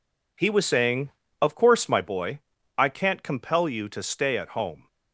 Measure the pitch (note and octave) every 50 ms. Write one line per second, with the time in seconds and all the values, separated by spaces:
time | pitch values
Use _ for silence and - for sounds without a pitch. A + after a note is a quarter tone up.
0 | _ _ _ _ _ _ _ _ F3 G#3 G#3 G#3 - - D3+ B2 A#2+ A#2+ B2 B2+
1 | C#3+ C#3 _ _ _ _ _ _ - D3+ - - A#3 A#3+ A#3 A3+ - - A#2 G2+
2 | F2+ - G2+ F#2 F2 F#2+ C#3 D3 _ _ _ _ _ _ _ - C3+ C#3 - -
3 | F#3+ F#3+ F#3+ - - - D3+ A#2+ - - D#3+ E3+ F3 D#3 A#2+ A2 G#2 G2+ - G#2
4 | F#2+ - - - C#3+ C#3 B2+ G#2 E2+ - - A2+ G#2+ F2+ D#2 C#2 _ _ _ _
5 | _ _